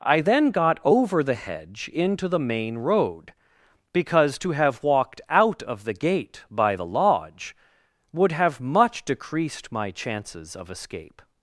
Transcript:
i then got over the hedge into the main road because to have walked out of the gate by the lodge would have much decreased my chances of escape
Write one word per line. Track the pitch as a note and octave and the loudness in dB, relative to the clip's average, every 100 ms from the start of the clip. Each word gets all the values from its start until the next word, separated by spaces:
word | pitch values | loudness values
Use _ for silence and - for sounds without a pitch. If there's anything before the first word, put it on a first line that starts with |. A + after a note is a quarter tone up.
i | - D#3 | 4 2
then | D#3 C4+ D4 | 4 2 2
got | F#3+ E3 D#3+ | 2 2 2
over | - A#3 A#3+ F3 | 4 4 4 0
the | C#3 | 0
hedge | A#2+ - D#2+ D#2+ G#2 - | -4 -6 -10 -10 -14 -8
into | D3+ F3+ G3+ F#3 | -2 -2 -2 -2
the | F3 | -2
main | B2+ A2+ A2 A#2 | 0 -2 -4 -4
road | C3 G#3+ A#2 E2 - _ _ _ _ _ _ | 0 2 0 -4 -18 _ _ _ _ _ _
because | F3+ E3 E3+ D3 C3 | -4 2 4 4 0
to | F#3 | -4
have | D3 D3 A#2+ | 2 0 2
walked | D3 C3+ B2+ - - | 2 2 0 -8 0
out | E3+ A3+ F3 | 4 4 0
of | B2 A2 | -8 -6
the | A2 | -6
gate | G#2 D#3 F#3 G#2+ - - | -2 0 0 -4 -16 -8
by | G#2+ G#2+ | 0 2
the | F#2+ | 2
lodge | F2 A2+ G3 A2 D#2 - - - _ _ _ _ _ | -4 0 2 0 -4 -16 -18 -18 _ _ _ _ _
would | D#3+ F#3+ | 0 0
have | D#3+ F3 C3 | 2 0 0
much | B2+ E3+ A#3+ - | -2 2 2 0
decreased | - C3+ - D#3 D#3+ - - | -6 -6 -4 -6 -6 -8 -8
my | A2+ G2+ | -6 -6
chances | F2+ B2+ G#2+ G2+ E2+ D#2+ | -8 -6 -6 -8 -16 -14
of | F#2+ F2 | -16 -14
escape | F2+ - F2+ D#2 - _ _ | -14 -12 -14 -14 -20 _ _